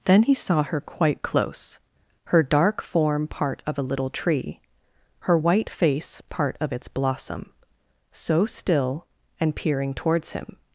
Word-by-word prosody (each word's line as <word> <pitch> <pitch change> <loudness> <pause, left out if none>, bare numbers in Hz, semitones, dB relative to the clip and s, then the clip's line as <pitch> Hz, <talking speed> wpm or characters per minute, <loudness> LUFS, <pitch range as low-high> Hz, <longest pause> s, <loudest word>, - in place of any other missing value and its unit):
Then 195 +3 +8
he 275 +5 +5
saw 180 - +3
her 150 0 -3
quite 150 0 -1
close - - -1 0.4
her 165 -2 +5
dark 155 +9 +2
form 150 -3 +1
part 145 -3 -4
of 150 -1 -4
a - - +1
little 135 0 -2
tree, 135 - -2 0.6
her 175 -2 +3
white 170 +7 +2
face 150 -3 0
part 145 -5 -2
of 155 -3 -2
its 125 - -5
blossom; 130 0 -3 0.6
so 165 +5 +2
still, 150 - 0 0.3
and 155 -2 +1
peering 135 -3 -2
towards 165 +3 -1
him. - - -9
150 Hz, 150 wpm, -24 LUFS, 135-170 Hz, 0.6 s, Then